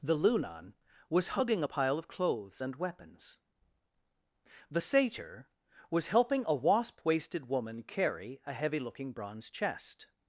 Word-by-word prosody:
The 160 Hz, +2 st, +2 dB
Lunan 95 Hz, -, 0 dB, 0.4 s
was 175 Hz, +2 st, +4 dB
hugging 230 Hz, -, +1 dB
a -, -, +1 dB
pile 135 Hz, +1 st, 0 dB
of 165 Hz, -, -10 dB
clothes 115 Hz, -, -3 dB
and 130 Hz, 0 st, -5 dB
weapons. 180 Hz, -, -8 dB, 1.3 s
The 170 Hz, 0 st, +3 dB
satyr 275 Hz, -, +4 dB, 0.4 s
was 170 Hz, -1 st, +3 dB
helping 245 Hz, +5 st, +3 dB
a 155 Hz, -, +3 dB
wasp 200 Hz, -, +1 dB
waisted 160 Hz, -2 st, +1 dB
woman 115 Hz, -3 st, -4 dB
carry 135 Hz, -, -3 dB
a 140 Hz, -, -7 dB
heavy 155 Hz, +2 st, -2 dB
looking 130 Hz, +2 st, -8 dB
bronze 110 Hz, 0 st, -6 dB
chest. -, -, -4 dB
155 Hz, 140 wpm, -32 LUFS, 130-185 Hz, 1.3 s, was